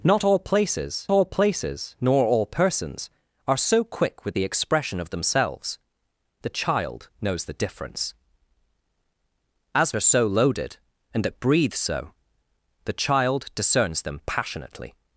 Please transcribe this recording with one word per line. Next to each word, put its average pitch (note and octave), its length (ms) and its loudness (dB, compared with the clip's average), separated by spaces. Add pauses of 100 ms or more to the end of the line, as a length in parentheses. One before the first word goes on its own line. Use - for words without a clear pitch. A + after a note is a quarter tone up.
Not F#3+ 200 4
all G3 160 4
places F#3 720 -2
all G3 160 4
places, - 720 -2
nor B2+ 260 4
all A2 200 2
persons, - 640 -2 (380)
are C3+ 100 2
so A3+ 260 2
quick - 420 -4
with G2 100 -6
the F#2+ 100 0
expression G2 580 -2
of E2 80 -8
themselves; F2 680 -4 (640)
the A#2 60 -4
child E2 600 -4 (120)
knows F#2+ 240 -2
the - 80 -10
difference. - 640 -6 (1600)
As B3+ 220 2
are G#2+ 60 -2
so A#2+ 260 4
loaded, G#2 500 2 (380)
and A2 100 0
that - 160 -6
breathe C#3 340 2
so, - 380 -6 (720)
the G#2 80 -4
child C3+ 640 0
discerns G2+ 480 0
them C#2+ 240 -8
passionately. - 680 -8 (220)